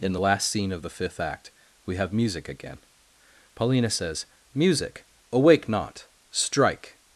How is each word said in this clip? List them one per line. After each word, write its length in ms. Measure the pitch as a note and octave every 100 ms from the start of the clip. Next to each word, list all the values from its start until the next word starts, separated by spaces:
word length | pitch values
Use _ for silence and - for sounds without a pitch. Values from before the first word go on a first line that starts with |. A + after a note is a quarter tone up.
In 120 | F#2+
the 60 | F2+
last 300 | G2 G2 -
scene 220 | G#2+ G2
of 140 | F2+
the 60 | E2
fifth 300 | - F2+ -
act 320 | D#2+ - - _ _ _
we 100 | -
have 180 | F#2 F#2
music 340 | G#2+ A#2 E2+ -
again. 300 | C#2 - - _ _ _ _ _ _ _
Paulina 340 | - A#2 C3 A#2
says, 380 | - F2 D#2 - _ _
"Music, 540 | C3+ F3+ D#3 - - _ _ _
awake 340 | B2 D3+ D#3 -
not; 400 | G#2+ D#2 - - _ _
strike!" 720 | - - C#3+ A2+ D2 - - _